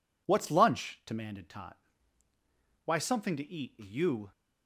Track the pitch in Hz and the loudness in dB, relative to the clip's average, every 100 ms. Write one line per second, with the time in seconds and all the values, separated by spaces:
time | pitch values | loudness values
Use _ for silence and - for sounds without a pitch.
0 | _ _ - 202 - 151 220 117 - - | _ _ 0 2 4 6 6 4 -6 -14
1 | - 110 107 101 87 104 87 - _ _ | -8 -8 -6 -10 -12 -12 -12 -16 _ _
2 | _ _ _ _ _ _ _ _ - 160 | _ _ _ _ _ _ _ _ -2 -2
3 | - 247 208 143 147 170 123 - 104 113 | 2 0 0 -4 -4 -8 -10 -12 -10 0
4 | 180 117 104 _ _ _ | 0 0 -6 _ _ _